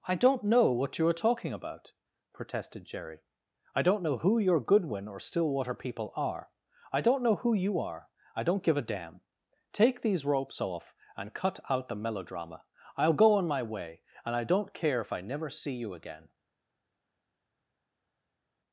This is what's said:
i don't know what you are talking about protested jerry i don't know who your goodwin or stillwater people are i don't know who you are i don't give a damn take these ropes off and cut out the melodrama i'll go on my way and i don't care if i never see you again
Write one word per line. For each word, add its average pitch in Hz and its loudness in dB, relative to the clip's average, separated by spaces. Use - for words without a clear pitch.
i 185 0
don't 254 4
know 208 4
what 127 -2
you 160 2
are 170 0
talking 202 0
about 82 -10
protested - -8
jerry 80 -10
i 135 2
don't 190 4
know 151 0
who 208 4
your 185 4
goodwin 123 2
or 98 -8
stillwater 139 -2
people 117 -6
are 104 -4
i 147 -2
don't 254 4
know 233 4
who 240 0
you 196 0
are 87 -6
i 117 -2
don't 180 2
give 143 2
a 139 0
damn 90 -8
take 254 4
these 190 0
ropes 139 0
off 92 -6
and 101 -10
cut - -4
out 127 -2
the 113 -4
melodrama 95 -6
i'll 156 2
go 214 6
on 190 2
my 143 -2
way 92 -8
and 120 -4
i 120 -2
don't 185 0
care 135 0
if - -6
i 95 -4
never 135 -6
see 131 -6
you 117 -6
again 82 -14